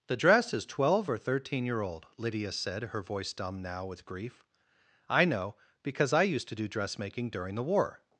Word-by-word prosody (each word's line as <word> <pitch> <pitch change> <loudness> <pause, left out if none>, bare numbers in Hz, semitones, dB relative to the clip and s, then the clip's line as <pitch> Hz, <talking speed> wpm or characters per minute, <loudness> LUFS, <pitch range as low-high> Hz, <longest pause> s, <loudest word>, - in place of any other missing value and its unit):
"The - - -1
dress 235 -1 +7
is - - -2
twelve 185 +10 +2
or - - +1
thirteen 130 -1 -2
year 120 -3 -1
old," 85 -5 -7
Lydia 110 -4 -3
said, 110 +5 -3
her 110 -2 -5
voice 100 0 -5
dumb 95 -1 -7
now 90 +1 -7
with 90 -1 -11
grief. 110 +6 -10 0.6
"I 155 +5 +7
know, 110 - -1 0.3
because 140 0 +1
I 155 +4 +7
used 170 -11 0
to 115 - -8
do 110 -1 -3
dressmaking 105 +3 -4
during 95 -1 -6
the 120 - -2
war. - - +1
110 Hz, 200 wpm, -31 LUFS, 95-130 Hz, 0.6 s, dress